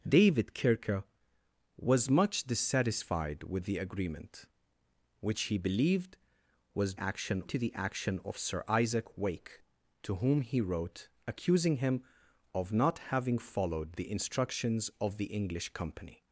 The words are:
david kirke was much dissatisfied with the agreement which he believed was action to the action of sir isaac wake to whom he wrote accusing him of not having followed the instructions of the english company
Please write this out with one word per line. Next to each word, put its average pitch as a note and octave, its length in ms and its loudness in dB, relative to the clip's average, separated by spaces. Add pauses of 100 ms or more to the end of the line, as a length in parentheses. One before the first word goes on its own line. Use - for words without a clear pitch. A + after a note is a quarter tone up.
david D3+ 480 6
kirke A2 480 0 (720)
was B2 320 2
much F3+ 360 2
dissatisfied G#2+ 960 -2
with F#2 220 -4
the G2+ 120 -2
agreement F#2 680 -6 (760)
which G#2+ 240 -2
he G#2 160 0
believed C3 580 0 (560)
was G2 240 0
action F#2+ 460 -4
to - 160 -4
the A#2+ 160 -2
action F#2+ 480 -2
of - 140 -8
sir - 320 -6
isaac A2+ 480 0
wake - 460 -6 (400)
to G2 140 -2
whom C3+ 240 4
he B2 200 0
wrote F2+ 480 -4 (180)
accusing E3+ 500 2
him B2+ 260 0 (520)
of F#2 160 -2
not B2+ 280 4 (100)
having B2+ 280 0
followed E2 560 -2
the - 160 -6
instructions A2+ 800 -2 (120)
of G#2 160 -2
the G#2 80 -2
english F#2+ 440 -4
company D#2+ 520 -8 (100)